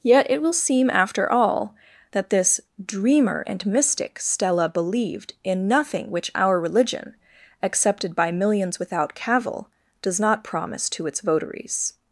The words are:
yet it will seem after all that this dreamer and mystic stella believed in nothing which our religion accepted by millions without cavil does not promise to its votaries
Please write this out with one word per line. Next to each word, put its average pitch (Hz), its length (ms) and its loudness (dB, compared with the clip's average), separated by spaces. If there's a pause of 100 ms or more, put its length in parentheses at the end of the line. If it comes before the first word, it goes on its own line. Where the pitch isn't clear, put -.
yet 254 260 6
it 294 120 0
will 330 120 0
seem 262 360 2
after 196 420 0
all 214 440 0 (380)
that 190 160 -2
this 185 320 2 (220)
dreamer 226 640 2
and 185 200 -8
mystic - 520 0
stella 175 500 0
believed 180 760 -2
in 185 240 -2
nothing 247 460 0
which 175 240 -4
our 185 240 4
religion 175 560 0 (460)
accepted 196 540 -2
by 170 160 0
millions 190 480 0
without 170 360 -4
cavil - 540 -2 (320)
does 185 180 -2
not 214 240 2
promise - 460 -6
to - 180 -6
its - 140 -6
votaries - 720 -2 (180)